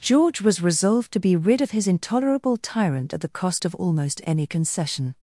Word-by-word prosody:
George 290 0 +3
was 200 -5 +2
resolved 195 +7 +2
to 215 - +1
be 190 -3 +3
rid 220 - +3
of 275 - 0
his 215 -2 -1
intolerable 250 +7 +1
tyrant 165 - -2
at - - -6
the 165 - -5
cost 185 +1 -3
of 180 0 -3
almost 155 -6 -2
any 155 -2 0
concession. 150 -5 -2
185 Hz, 190 wpm, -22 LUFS, 160-230 Hz, -, George